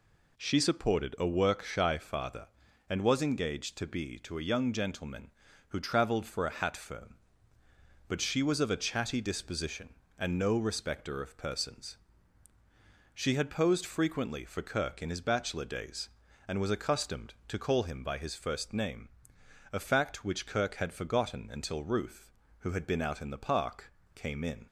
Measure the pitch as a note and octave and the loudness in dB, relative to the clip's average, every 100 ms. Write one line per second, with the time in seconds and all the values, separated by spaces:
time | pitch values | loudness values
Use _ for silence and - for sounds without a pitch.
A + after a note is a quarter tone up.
0 | _ _ _ _ - C#3+ D#3+ - A#2 F2 | _ _ _ _ 2 4 4 2 4 4
1 | C2+ - F2 F2 G2 G2+ - - F2 D#2 | 2 0 2 6 6 4 0 2 4 2
2 | - C#2+ C2 - - _ _ _ _ F#2+ | -2 -4 -4 -8 -16 _ _ _ _ 4
3 | G#2+ C3 D3+ A#2 E2 D2 - - E2 F2+ | 6 6 4 2 0 -2 -6 -8 -4 -4
4 | C#2+ A#1+ - D#2+ E2 A#2+ B2+ A2 G2 F2+ | -4 -8 -8 -4 0 2 2 0 -2 -4
5 | D2+ B1+ - _ - - _ F#2+ - A#2 | -10 -10 -14 _ -20 -20 _ -6 2 2
6 | A2+ A2+ F#2+ - E2 - F2 - - B1 | 4 2 -2 -2 -2 0 -2 -4 -12 -12
7 | - - _ _ _ _ _ - - - | -12 -20 _ _ _ _ _ -20 -20 -20
8 | - F#2 - C3 C#3 C#3+ B2+ F#2+ - A#2 | -6 -2 0 2 2 2 2 2 0 0
9 | A#2 B2 G#2 F#2 - E2+ D#2+ - - - | 0 0 0 -4 -4 -4 -4 -6 -14 -20
10 | _ - F#2 F2+ G2 A#2 A2 - D#2+ C#2+ | _ -4 0 4 4 4 2 0 -4 -4
11 | - C#2 C2+ - D#2 C#2+ - - - - | -4 -6 -6 -6 -4 -4 -4 -8 -16 -16
12 | _ _ _ _ - _ _ _ - - | _ _ _ _ -20 _ _ _ -20 -20
13 | _ - C#3 C3 C#3+ - E3 F3+ - - | _ -2 2 2 0 4 4 4 0 2
14 | D#3+ D3+ B2+ D2 A#1+ - - A2+ C#2 - | 2 2 -4 -4 -6 -8 -2 0 0 -2
15 | D#2+ F2 G2+ A#2+ - D#2+ C#2+ B1+ G#1+ - | -6 -2 0 0 0 -6 -4 -6 -8 -10
16 | - _ _ - - G2 G2 G#2 - D3 | -12 _ _ -18 -4 0 2 0 2 0
17 | - D2 - - - - - C3+ F#2 C#2 | 0 -6 -8 -18 -8 -4 2 2 2 -4
18 | B1+ C#2 D#2 - E2+ D2+ - G#2+ G2+ A#1 | -4 -4 -6 -6 -4 -4 -4 -2 -2 -4
19 | A1 - - - - - - G2 - C3+ | -14 -20 -20 -20 -20 -20 -6 -6 2 2
20 | D3 - G2+ F2+ - A2 G2 - F2+ - | 2 -2 -2 -2 0 2 2 0 -4 -4
21 | E2+ A#2+ A2+ C#2 G#1+ C#2 - D#2 D2+ A#2 | 0 2 0 -6 -8 -6 -4 -4 0 0
22 | C#2 - - _ _ - F#2 F#2 E2 E2+ | 0 -10 -20 _ _ -6 -2 -2 0 0
23 | D#2 D2 D2 C#2 - C3 B1+ - - _ | 0 -2 -6 -6 0 0 0 -8 -20 _
24 | _ - - C#2+ E2 A#1+ A1+ | _ -6 -4 -2 -4 -4 -10